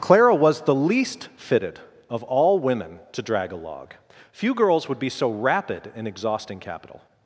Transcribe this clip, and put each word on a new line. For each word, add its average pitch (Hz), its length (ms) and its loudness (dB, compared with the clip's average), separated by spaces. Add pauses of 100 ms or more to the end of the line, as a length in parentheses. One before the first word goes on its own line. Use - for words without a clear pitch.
Clara 220 320 6
was 151 280 4
the 147 120 2
least 185 640 0
fitted 98 420 -2 (300)
of 117 140 -6
all 156 340 2
women 110 420 -2 (120)
to - 100 -8
drag 98 300 -4
a 92 40 -10
log. 78 380 -14 (380)
Few 240 240 -2
girls 190 340 2
would 135 80 -4
be 156 120 -4
so 139 200 -2
rapid 113 680 -2
in 113 120 -8
exhausting 104 520 -6
capital. 82 420 -16 (240)